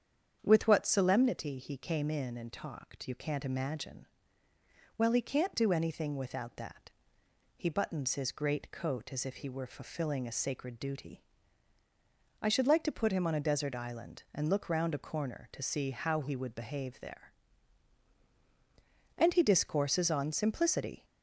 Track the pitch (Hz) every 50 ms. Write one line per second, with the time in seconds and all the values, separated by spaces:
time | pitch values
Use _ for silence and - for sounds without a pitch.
0 | _ _ _ _ _ _ _ _ - - 214 214 - 220 214 - - - - 202
1 | 185 180 190 233 262 247 185 - - 147 139 131 - - 143 127 - - 170 151
2 | 147 147 156 151 131 123 120 120 117 117 - - - 143 123 - - _ - -
3 | - - 123 _ - 160 147 139 143 135 131 131 131 139 156 143 - - - -
4 | - _ _ _ _ _ _ _ _ _ _ _ _ _ _ _ - _ _ -
5 | 226 226 233 247 233 - - 294 339 403 - - 233 208 180 160 165 165 156 -
6 | 160 147 143 139 131 - - 131 120 120 _ - 117 87 - - _ - _ _
7 | _ _ _ _ _ _ _ _ _ _ _ _ - 170 151 202 202 - 170 151
8 | 131 - - 147 135 - - - 147 143 147 - - - - - - 160 135 117
9 | - - 139 131 - 135 - - - 135 127 135 131 - - - 127 - - -
10 | 165 156 147 131 127 117 - - - 151 135 - - 127 120 - 139 139 139 -
11 | - 170 - - _ _ _ _ _ _ _ _ _ _ _ _ _ _ _ _
12 | _ _ _ _ _ _ _ _ - 214 - - 247 262 302 330 - 302 - -
13 | - 220 190 185 180 165 156 151 143 151 147 143 147 139 131 123 120 120 120 113
14 | 107 - - - - _ - 147 147 151 190 202 - - 165 160 165 170 151 139
15 | - - - 156 143 131 110 - - - - - - - - 151 139 135 127 -
16 | - 160 160 156 135 139 139 123 131 123 - - 117 110 147 143 135 131 123 -
17 | - - - - - - _ _ _ _ _ _ _ _ _ _ _ _ _ _
18 | _ _ _ _ _ _ _ _ _ _ _ _ _ _ _ - _ _ _ _
19 | _ _ _ - 285 349 - 359 294 226 190 - - - - 151 143 143 - -
20 | 175 170 160 143 139 151 151 - - 220 214 - 339 330 - - - - - -
21 | _ _ _ _